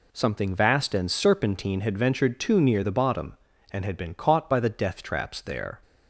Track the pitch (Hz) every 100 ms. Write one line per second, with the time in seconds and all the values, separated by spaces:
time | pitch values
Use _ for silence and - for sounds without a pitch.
0 | _ - 120 101 101 95 107 139 - 101
1 | 90 - 202 196 107 98 98 95 110 98
2 | 123 131 131 120 - 208 139 104 98 101
3 | 131 95 76 - _ _ _ 101 98 90
4 | 85 82 - 160 - 127 117 - 98 -
5 | - 76 - - - 64 50 50 _ _